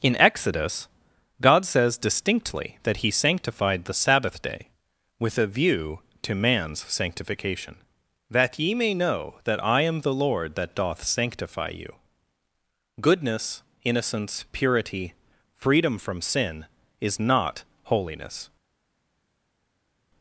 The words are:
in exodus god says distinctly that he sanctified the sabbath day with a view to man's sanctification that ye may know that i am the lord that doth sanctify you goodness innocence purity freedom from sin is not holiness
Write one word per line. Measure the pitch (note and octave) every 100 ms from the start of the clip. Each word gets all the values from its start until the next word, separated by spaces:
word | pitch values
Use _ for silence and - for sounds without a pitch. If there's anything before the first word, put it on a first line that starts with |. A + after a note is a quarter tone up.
in | C#3 -
exodus | F#3+ - - D#2+ D#2 - - _ _ _ _ _
god | B2 E3
says | F#3 C3+ A#2+
distinctly | A2+ G#2+ - - A3+ - D2 - -
that | - G#2
he | A2
sanctified | - D3 F3+ - - G2 F#2
the | F2
sabbath | - - C3+ A2+ -
day | - - - _ _ _ _ _
with | A2+ B2
a |
view | G#2 G#2+ F3 G2+ D#2 D#2 _ _
to | -
man's | G2 A2+ A#2+ D#2 D2+
sanctification | - - F2+ - - G2+ G2+ F2+ - - _ _ _ _ _
that | A#2+ B2+ -
ye | D#3+
may | A#3 A3+
know | F#3 F3 G2 D2+ -
that | - G#2+
i | G#2+ B2+
am | D#3+ D#3+
the | C#3+
lord | C3+ C#3+ G2+ D#2+
that | D#2+ F2 -
doth | F2+ D#2
sanctify | - - A#2+ - - - D#2+
you | E2+ E2 - _ _ _ _ _ _ _ _ _ -
goodness | C#3 F#3 C3+ A2 - - _ _
innocence | A#2+ A#2 - A2 G#2 - -
purity | - C3+ A#2+ - G2 F2+ _ _ _ _ _
freedom | C3 D3 D#3+ G#2+
from | - F2+
sin | - C#3 G2+ D#2 D#2 _ _ _
is | G#2+ -
not | A2 C3 E2 - - _ -
holiness | A2 F2 D2+ A#1+ - - _ _ _ _ _ _ _ _ _ _ _ _ _ _ _ _ _